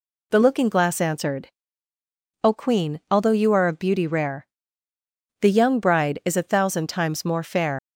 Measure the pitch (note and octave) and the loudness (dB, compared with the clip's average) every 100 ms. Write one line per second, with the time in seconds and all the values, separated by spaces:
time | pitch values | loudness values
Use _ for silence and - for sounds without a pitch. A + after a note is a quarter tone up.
0 | _ _ _ G#3+ B3 C4+ A#3+ F#3+ F3 - | _ _ _ 4 4 2 0 0 0 0
1 | E3 D#3 D3 C#3 - _ _ _ _ _ | -4 -2 -4 -6 -12 _ _ _ _ _
2 | _ _ _ _ A3 A3 - A3+ D#3 D3+ | _ _ _ _ -2 0 -2 -2 -2 -6
3 | _ G3+ A3 A3 G#3+ G3+ F3+ D#3+ F#3 G3 | _ 0 2 2 2 2 0 -2 -2 0
4 | E3 D#3+ D3 C#3 _ _ _ _ _ _ | -2 -2 -4 -8 _ _ _ _ _ _
5 | _ _ _ _ G#3 G3+ A#3+ B3+ F#3+ E3 | _ _ _ _ 2 4 2 2 2 2
6 | D3 D3+ - F3 E3+ G3+ F#3+ F3+ D#3+ - | 0 -2 -4 -4 0 0 0 -2 -6 -4
7 | E3 D#3 E3+ E3 D#3+ F3+ D#3+ C3+ _ | -4 -4 -4 -4 -4 -4 -4 -6 _